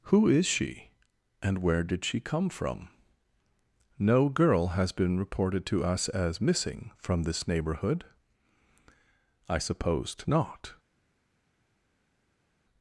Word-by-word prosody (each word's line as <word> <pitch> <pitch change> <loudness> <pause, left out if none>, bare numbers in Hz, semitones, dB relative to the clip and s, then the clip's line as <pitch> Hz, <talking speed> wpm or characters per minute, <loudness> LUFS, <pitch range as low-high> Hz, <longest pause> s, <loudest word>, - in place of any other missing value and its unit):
Who 210 +3 +6
is 165 +6 +6
she, - - -1 0.5
and 95 -1 -1
where 85 -2 +2
did 90 +2 -4
she 120 - -1
come 160 +9 -2
from? - - -6 1.1
No 125 +7 +5
girl 140 - +4
has 95 +1 0
been 90 -1 0
reported 95 -1 -2
to - - 0
us 90 +2 0
as 90 -2 -2
missing 170 -9 0
from 90 -6 -2
this 80 0 -3
neighborhood." 80 -3 -2 1.4
"I - - -1
supposed - - -3
not." - - -1
95 Hz, 110 wpm, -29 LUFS, 85-125 Hz, 1.4 s, Who